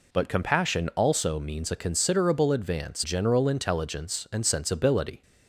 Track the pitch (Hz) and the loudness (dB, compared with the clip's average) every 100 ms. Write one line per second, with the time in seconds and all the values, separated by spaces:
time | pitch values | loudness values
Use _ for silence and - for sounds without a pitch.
0 | _ 92 80 92 - 156 180 87 85 - | _ -2 0 -2 2 0 2 -2 -2 0
1 | 143 156 85 78 73 78 80 - 92 80 | 2 2 0 -2 -4 -6 -6 -4 -2 0
2 | - 185 175 156 143 135 92 82 71 - | 2 2 2 2 2 2 0 -4 -4 -8
3 | - 90 107 123 135 139 - 85 78 76 | -4 0 2 4 2 0 0 -2 -2 -6
4 | 80 - - 110 - 78 78 85 131 117 | -6 -8 -6 -2 0 0 -2 2 2 2
5 | 71 - _ _ | 0 -8 _ _